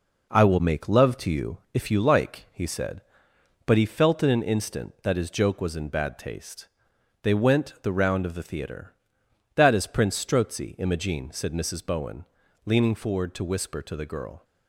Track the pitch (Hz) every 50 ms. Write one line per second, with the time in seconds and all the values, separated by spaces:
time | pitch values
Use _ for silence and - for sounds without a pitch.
0 | _ _ _ _ _ _ - 107 107 101 92 90 85 82 78 73 - - 98 117
1 | 139 131 120 - - 92 80 71 58 58 - - _ _ - 123 - - 110 101
2 | 104 143 151 98 67 - - - - _ _ - 87 82 - - 62 - - -
3 | _ _ _ _ _ _ _ _ _ _ _ _ _ - 113 110 110 104 - -
4 | 156 160 165 160 160 143 123 117 101 - 110 107 104 - - 73 58 50 - _
5 | _ 101 92 90 85 85 - - 104 101 95 - 95 85 80 82 76 76 - 78
6 | 73 69 62 - - - 52 50 - - - - - _ _ _ _ _ _ _
7 | _ _ _ _ - 107 104 104 113 127 135 151 147 - - _ - 104 92 95
8 | 95 95 95 95 92 87 85 87 80 - 90 78 65 - 64 - - - _ _
9 | _ _ _ _ _ _ _ _ _ _ _ - 151 143 117 98 - - - -
10 | 113 98 - - - - - 127 110 - - - 67 57 - - 92 92 90 82
11 | 92 98 85 71 65 76 - - - 85 73 82 78 - 87 82 _ - 87 80
12 | 69 57 53 69 - _ _ _ _ _ _ _ _ 104 110 120 117 113 110 -
13 | - 113 98 92 90 87 _ - 92 85 92 90 - - - 76 71 - 85 76
14 | 76 73 82 73 62 50 - 85 _ _ _ _ _